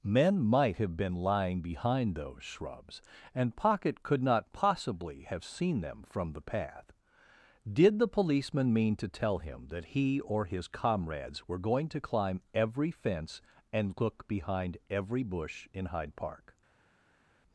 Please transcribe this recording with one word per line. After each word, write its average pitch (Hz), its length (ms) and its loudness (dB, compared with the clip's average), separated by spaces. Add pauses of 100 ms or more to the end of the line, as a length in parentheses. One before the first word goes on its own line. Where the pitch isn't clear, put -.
Men 151 380 4
might 120 360 4
have 90 200 -2
been 92 160 0
lying 92 480 0
behind 107 540 0
those 73 260 -8
shrubs, - 600 -12 (320)
and 123 200 0
Pocket 196 460 2
could 139 220 0
not 120 280 2
possibly 87 720 -2
have 90 200 -8
seen 170 380 -2
them 104 200 -8
from 90 320 -4
the - 80 -8
path. - 500 -6 (800)
Did 190 280 6
the 233 80 6
policeman 143 680 4
mean 110 220 6
to 107 120 -4
tell 104 300 0
him 67 300 -8
that 82 260 -10
he 139 280 2
or 107 240 0
his 90 220 -4
comrades 78 800 -2
were 87 120 -4
going 120 300 0
to 147 120 -6
climb 98 400 -2 (120)
every 117 360 0
fence 87 540 -4 (280)
and 104 280 0
look - 280 -2
behind 92 500 -2 (120)
every 101 320 -2
bush 90 520 -6
in 95 120 -4
Hyde 78 300 -6
Park? - 400 -10 (1000)